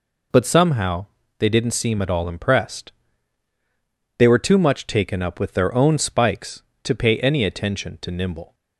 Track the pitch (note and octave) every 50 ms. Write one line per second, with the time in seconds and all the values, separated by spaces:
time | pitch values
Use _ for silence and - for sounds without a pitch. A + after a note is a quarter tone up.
0 | _ _ _ _ _ _ - B2+ - - - E3 F3+ F3 D3 A2+ F#2+ F#2 F2 F2+
1 | G#2 _ _ _ _ _ _ _ A2 G#2+ G#2 A#2 A2+ A#2+ - - - A#2+ A2 G#2
2 | F#2+ F2 F2+ E2+ E2+ F2 E2+ E2 - - C3 A#2 F#2 - - - _ - _ _
3 | _ _ _ _ _ _ _ _ _ _ _ _ _ _ _ _ _ _ _ _
4 | _ _ _ - B2 A#2+ A#2+ A#2+ - - G3 G3 F3 C#3+ B2+ - - - - A2
5 | F#2+ - G2+ F#2 F2+ F2 - - G#2 F2+ _ G2+ F2+ F2 - B2 C3+ D#3 D#3+ C#3+
6 | - - _ A#2+ A#2+ A2 F#2+ - - - - - _ _ _ _ _ - B2 -
7 | A#2 A2+ A2+ - - C3 D3+ D3 G#2+ F2+ - - - G#2 G2+ - - F2+ - -
8 | - - F2 F2 F#2 F#2 E2+ E2 - _ _ _ _ _ _